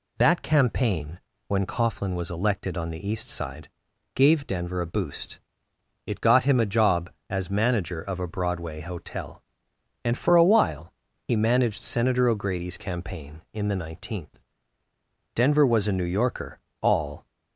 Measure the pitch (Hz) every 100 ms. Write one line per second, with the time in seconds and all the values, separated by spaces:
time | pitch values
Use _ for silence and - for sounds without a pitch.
0 | _ _ 127 175 - 156 127 - 120 87
1 | 73 87 _ _ _ 98 95 - 117 -
2 | 98 90 85 85 104 98 - 87 85 80
3 | 98 110 - - 69 71 - _ _ _
4 | _ - 139 156 - 90 87 90 85 107
5 | 80 - - - _ _ _ _ _ _
6 | - 104 113 123 120 127 107 110 107 87
7 | 87 _ _ 98 90 101 117 117 85 82
8 | 98 90 90 95 90 87 85 78 80 87
9 | - 98 76 - _ _ _ _ _ _
10 | 120 120 - 175 175 214 104 73 87 _
11 | _ _ - 110 113 127 123 - - 123
12 | 123 123 123 110 101 90 87 - - 87
13 | - 82 73 76 _ 107 104 95 80 80
14 | - 104 78 _ _ _ _ _ _ _
15 | _ _ _ - 131 147 135 113 104 92
16 | 87 90 123 - 67 - _ _ 113 92
17 | 76 71 _ _ _